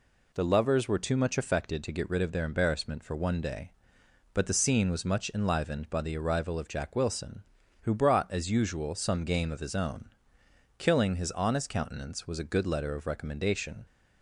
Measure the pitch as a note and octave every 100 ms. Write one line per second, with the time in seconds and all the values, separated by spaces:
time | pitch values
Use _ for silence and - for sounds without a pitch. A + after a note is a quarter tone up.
0 | _ _ _ - F2 G2 A#2+ C3+ A#2+ G2
1 | - C3 B2+ - - E2+ - D#2 - D#2+
2 | - F2+ F2+ E2+ D#2+ D#2 F2 D#2 - D2
3 | - D#2 F2+ F2 D2+ A#1 - _ _ _
4 | _ _ _ - F#2+ F#2 - B2 F#2+ E2+
5 | F2+ G2+ - G#2 G2+ D#2+ D2+ D2 D2+ D#2+
6 | D#2+ D#2 D#2+ E2 E2 E2 - D#2+ C#2+ B2
7 | B2 - - G#2+ - _ _ _ - A2
8 | C#3+ A#2 - F2+ E2+ A2+ G#2 F2 D2+ E2
9 | - F2 E2 F2 E2 D2+ C#2+ F#2+ E2 A#1
10 | - _ _ _ _ _ _ _ - D#3+
11 | G2+ F2+ E2+ E2+ G2+ C3+ - G2+ D2+ C#2
12 | C#2 E2+ - E2 D#2 G2 F#2 D2+ D2 D2
13 | D2+ D2 D#2 D2 F#2+ G2 - G#2+ A2+ _
14 | _ _